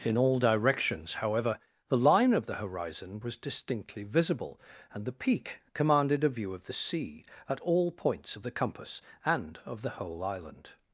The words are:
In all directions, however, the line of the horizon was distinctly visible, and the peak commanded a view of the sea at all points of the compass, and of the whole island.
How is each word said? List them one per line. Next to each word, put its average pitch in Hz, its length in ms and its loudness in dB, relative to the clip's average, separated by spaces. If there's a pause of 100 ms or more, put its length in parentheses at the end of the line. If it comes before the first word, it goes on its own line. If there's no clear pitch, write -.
In 113 140 2
all 131 220 4
directions, 113 760 2
however, 113 440 0 (300)
the 131 80 4
line 185 360 6
of 143 140 0
the 107 80 -4
horizon 92 640 -8
was 117 180 -8
distinctly - 680 -6
visible, 107 560 0 (320)
and 104 140 -8
the 123 60 -2
peak - 480 -2 (140)
commanded 147 500 4
a 151 60 4
view 110 240 -4
of 90 120 -12
the 123 80 -8
sea 120 500 -6 (240)
at 135 120 -4
all 175 320 2
points - 440 -2
of 104 80 -14
the 123 80 -6
compass, - 520 -4 (240)
and 131 400 -2
of 113 160 -8
the 127 80 -2
whole 85 340 -8
island. 82 460 -8 (240)